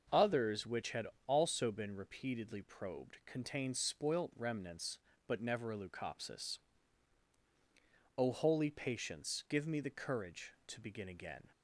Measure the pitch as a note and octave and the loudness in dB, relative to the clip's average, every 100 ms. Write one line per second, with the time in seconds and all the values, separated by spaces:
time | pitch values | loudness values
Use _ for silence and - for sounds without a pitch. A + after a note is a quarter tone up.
0 | - D3+ G#3 D#3 A2 G#2 A2 A#2 - A#2+ | 6 6 8 6 4 0 -2 -2 -2 -4
1 | F#2+ - - C#3+ E3 - A#2+ G2+ G#2 G2 | -4 -8 4 4 4 2 0 0 -4 -6
2 | F#2+ - C3 A#2+ A2 G2+ - - G2 D2 | -8 -6 -4 -2 -4 -8 -10 -8 -6 -6
3 | C2 - - C3 B2 C#3+ C3 B2+ - - | -10 -16 -10 -8 -4 -2 -2 0 -2 0
4 | D3 E3+ E3+ - A#2 A2+ F2+ E2+ - - | 2 2 0 -2 -2 -2 -6 -6 -8 -8
5 | _ _ - A2 A#2 A#2+ A#2 G#2+ F#2 - | _ _ -2 -2 0 0 -2 -4 -6 -4
6 | F2 - - - - - _ _ _ _ | -6 -6 -10 -8 -6 -8 _ _ _ _
7 | _ _ _ _ _ _ _ - _ _ | _ _ _ _ _ _ _ -20 _ _
8 | _ - B2+ A#2 D#3 D#3 D3+ D3 - A#2 | _ 2 2 6 6 6 2 0 -4 -2
9 | - D#2+ - - - D3 D#3 D3+ C#3 - | -6 -6 -4 -6 0 0 2 0 -2 -6
10 | - B2 F2+ E2 - - - - A2 G#2 | -2 -2 -2 -10 -14 -16 -16 -10 -10 -8
11 | F#2 F2 E2+ C#2 - _ | -8 -8 -8 -10 -14 _